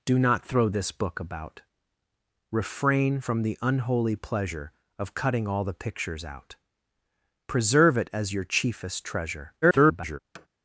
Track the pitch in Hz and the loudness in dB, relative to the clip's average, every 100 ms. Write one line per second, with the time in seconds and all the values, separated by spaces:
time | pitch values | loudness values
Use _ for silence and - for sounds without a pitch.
0 | - 127 127 117 - 127 113 101 - - | 2 2 4 2 0 2 2 0 -4 -4
1 | 95 - 85 82 78 - _ _ _ _ | -4 -4 -10 -10 -12 -16 _ _ _ _
2 | _ _ _ _ _ 110 104 - 139 139 | _ _ _ _ _ -4 -4 0 0 2
3 | 135 139 127 113 110 98 123 135 117 120 | 0 -2 -2 0 0 0 0 0 0 0
4 | 113 107 - 107 95 82 73 _ _ - | 0 -2 -4 -4 -2 -6 -10 _ _ -10
5 | 101 - 135 123 104 101 98 92 113 - | -8 -4 -2 -2 -2 -2 -2 -4 -8 -8
6 | - 78 82 69 _ - _ _ _ _ | -8 -8 -10 -14 _ -20 _ _ _ _
7 | _ _ _ _ - 131 107 143 165 120 | _ _ _ _ -4 0 4 6 6 4
8 | - 107 101 98 92 - 127 - 92 - | -2 -4 -4 -4 -2 -2 -2 -4 -8 -10
9 | - 98 82 80 71 _ 165 135 151 92 | -6 -6 -6 -10 -14 _ 4 8 6 4
10 | 76 71 _ - _ _ | -10 -10 _ -20 _ _